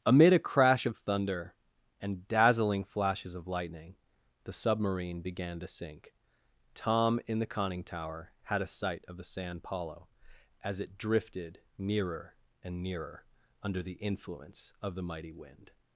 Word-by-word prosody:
Amid 155 Hz, +9 st, +11 dB
a 180 Hz, -, +9 dB
crash 130 Hz, -4 st, +6 dB
of 115 Hz, -, -3 dB
thunder 100 Hz, -4 st, -2 dB, 0.5 s
and 100 Hz, -2 st, -5 dB
dazzling 110 Hz, -3 st, +6 dB
flashes 95 Hz, -3 st, -2 dB
of 90 Hz, -1 st, -10 dB
lightning, 85 Hz, -1 st, -6 dB, 0.5 s
the -, -, -8 dB
submarine 95 Hz, -5 st, +1 dB
began 90 Hz, -1 st, -6 dB
to 90 Hz, -, -9 dB
sink. 80 Hz, -5 st, -8 dB, 0.6 s
Tom, 115 Hz, +1 st, +3 dB
in 110 Hz, -1 st, -1 dB
the 115 Hz, -, +1 dB
conning 95 Hz, -4 st, -3 dB
tower 80 Hz, -1 st, -8 dB
had -, -, 0 dB
a -, -, -8 dB
sight -, -, -2 dB
of 90 Hz, -, -13 dB
the 95 Hz, -, -11 dB
San 90 Hz, -1 st, -5 dB
Paulo 85 Hz, -3 st, -7 dB, 0.6 s
as 100 Hz, -1 st, -4 dB
it 100 Hz, -1 st, -8 dB
drifted 105 Hz, -5 st, -1 dB, 0.2 s
nearer 100 Hz, -3 st, -2 dB, 0.3 s
and 90 Hz, -1 st, -7 dB
nearer 90 Hz, -3 st, -7 dB, 0.4 s
under 95 Hz, -2 st, -3 dB
the 90 Hz, 0 st, -10 dB
influence 100 Hz, -2 st, -7 dB
of 100 Hz, -3 st, -5 dB
the 95 Hz, -, -5 dB
mighty 80 Hz, -2 st, -8 dB
wind. 80 Hz, -, -18 dB
95 Hz, 150 wpm, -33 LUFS, 90-105 Hz, 0.6 s, Amid